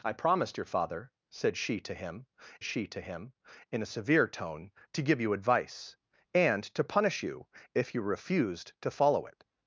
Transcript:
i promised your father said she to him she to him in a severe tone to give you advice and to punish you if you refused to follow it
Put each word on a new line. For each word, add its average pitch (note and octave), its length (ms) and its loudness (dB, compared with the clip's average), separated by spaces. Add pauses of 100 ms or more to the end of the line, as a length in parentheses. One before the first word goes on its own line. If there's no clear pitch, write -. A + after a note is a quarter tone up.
i A2 100 0
promised D#3+ 440 2
your G2+ 80 -4
father F2 460 -2 (180)
said - 280 0
she A2 240 -2
to - 120 -10
him F#2 320 -10 (380)
she G#2 240 -2
to - 120 -8
him F#2 320 -10 (400)
in A#2 100 -2
a G#2 40 -2
severe A#2+ 420 2
tone E2+ 440 -10 (200)
to E3 100 -2
give C3+ 200 4
you A2 100 2
advice G#2 640 0 (380)
and C3 320 4
to - 180 -2
punish G3 400 0
you C#2 240 -6 (260)
if B2+ 200 0
you B2 80 -2
refused G2+ 800 -2
to - 100 -2
follow C#3 340 4
it - 200 -20 (220)